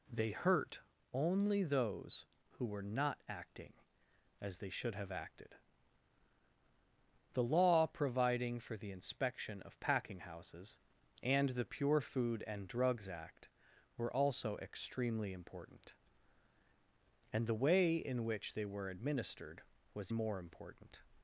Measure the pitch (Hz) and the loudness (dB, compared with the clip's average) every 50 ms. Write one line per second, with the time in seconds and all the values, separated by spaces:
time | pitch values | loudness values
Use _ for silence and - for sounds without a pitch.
0 | _ - 123 113 110 110 101 - - 180 190 151 - - - - - _ _ _ | _ -6 -2 -2 0 0 -2 0 4 4 4 4 2 -2 -8 -14 -14 _ _ _
1 | _ _ - 131 147 170 185 196 202 208 202 202 190 147 143 135 120 107 95 90 | _ _ -2 0 2 2 2 2 2 2 2 2 2 2 4 4 4 2 0 -4
2 | - - - - - _ _ _ _ _ - - 123 107 101 101 98 101 107 127 | -6 -6 -8 -8 -10 _ _ _ _ _ -4 -2 -2 -2 -2 -4 -4 -2 0 0
3 | 147 147 - _ - - 104 90 85 _ _ - 87 - - - _ _ _ _ | 0 0 -2 _ -8 -10 -8 -8 -10 _ _ -12 -12 -12 -14 -20 _ _ _ _
4 | _ _ _ _ _ _ _ _ 107 101 95 - 104 95 - - - 120 95 95 | _ _ _ _ _ _ _ _ -6 -6 -6 -6 -8 -6 -4 -2 -2 -2 -2 -2
5 | 101 95 92 85 80 - _ - - - - - _ _ _ _ _ _ _ _ | -6 -4 -4 -6 -6 -8 _ -16 -18 -18 -18 -20 _ _ _ _ _ _ _ _
6 | _ _ _ _ _ _ _ _ _ _ _ _ _ _ _ _ _ _ _ _ | _ _ _ _ _ _ _ _ _ _ _ _ _ _ _ _ _ _ _ _
7 | _ _ _ - _ _ - 127 120 120 143 170 185 180 175 160 160 160 - - | _ _ _ -20 _ _ 0 2 2 4 6 6 8 8 8 8 6 4 2 0
8 | 147 131 120 127 123 123 123 120 123 120 120 120 - - 117 104 107 101 95 90 | 0 2 4 4 4 4 4 2 2 0 -2 -4 -4 -6 -6 -6 -4 -6 -6 -6
9 | - - - _ 139 127 - - - - 104 98 - - - _ - - 143 123 | -6 -6 -2 _ 0 -2 0 -4 -6 -6 -6 -8 -10 -14 -14 _ 0 2 2 2
10 | - - 101 90 - 90 82 82 82 - - 85 95 - - - _ _ _ _ | 0 -4 -10 -10 -8 -10 -10 -10 -10 -12 -12 -10 -12 -12 -14 -16 _ _ _ _
11 | _ _ _ - - 123 135 139 139 135 123 123 117 _ - - 143 143 151 151 | _ _ _ -4 0 2 4 4 4 2 2 0 -2 _ -2 0 2 4 4 4
12 | 139 - - 131 120 120 117 107 - - 107 104 98 90 - 120 127 127 123 110 | 2 2 0 2 2 2 2 -2 -2 -4 -4 -4 -4 -4 0 2 2 2 2 0
13 | 101 95 87 82 80 82 _ - - - _ _ - - - - _ _ _ - | -4 -6 -6 -6 -8 -10 _ -18 -20 -20 _ _ -20 -20 -20 -20 _ _ _ -2
14 | 117 - - 135 139 143 131 - - 110 104 - - - - - - - - - | -2 0 2 2 2 2 2 0 -2 -2 -2 -2 -6 -8 -6 -6 -6 -4 -2 0
15 | 123 120 113 110 107 98 95 90 87 - - 90 - - - - - - - _ | 0 0 0 0 -2 -2 -4 -6 -8 -10 -10 -10 -10 -12 -16 -18 -20 -20 -20 _
16 | _ _ _ _ _ _ _ _ _ _ _ _ _ _ _ _ _ _ _ _ | _ _ _ _ _ _ _ _ _ _ _ _ _ _ _ _ _ _ _ _
17 | _ _ _ _ - - - 113 117 113 113 107 127 147 180 190 185 165 165 165 | _ _ _ _ -12 -2 0 0 2 2 2 2 4 6 6 6 6 4 2 0
18 | - - 127 120 113 113 110 101 - - - 110 107 101 98 101 98 95 92 90 | 0 -2 -2 0 0 0 -2 -2 -4 -6 -4 -4 -4 -2 -2 -4 -4 -4 -6 -4
19 | 113 143 151 127 110 - - - 82 78 80 - - _ _ _ _ _ _ 104 | -2 0 0 0 0 -2 -6 -8 -10 -12 -12 -14 -16 _ _ _ _ _ _ -6
20 | 98 - 113 113 113 110 104 95 87 87 - - 87 90 - - - - - - | -2 -2 0 0 0 0 -2 -2 -4 -8 -12 -12 -12 -12 -12 -14 -18 -18 -18 -20
21 | - - - - | -20 -20 -20 -20